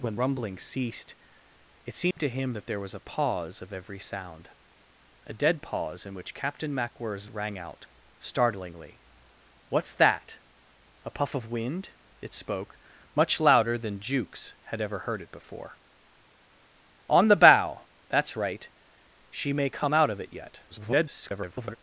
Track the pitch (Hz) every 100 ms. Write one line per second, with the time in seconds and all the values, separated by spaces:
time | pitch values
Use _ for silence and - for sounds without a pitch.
0 | 123 104 131 131 113 92 - 135 123 -
1 | - - - - - - - - - -
2 | 180 - 143 127 131 110 - 104 98 98
3 | - - 143 95 82 - 98 95 92 98
4 | - 98 92 80 - - - - - -
5 | - - - 107 147 165 - 101 80 85
6 | 101 95 - - 143 - 151 135 120 -
7 | 117 98 107 107 107 98 85 - - -
8 | - - - - 120 101 90 82 76 -
9 | - - - - - - - 143 - -
10 | 147 92 - - - - - - - -
11 | - - 143 135 110 117 117 175 - -
12 | - - 110 - - 98 101 - - -
13 | - - 165 - 156 127 113 120 113 101
14 | 104 135 101 - - - - 110 104 98
15 | 120 110 85 80 - 85 87 - - _
16 | _ _ _ _ - - - - - -
17 | - 151 214 190 165 127 87 - - -
18 | _ 139 147 117 101 98 - - - -
19 | - - - - 139 143 139 - 147 156
20 | 143 101 - 82 - - - - 104 135
21 | 160 - - 98 92 - 107 113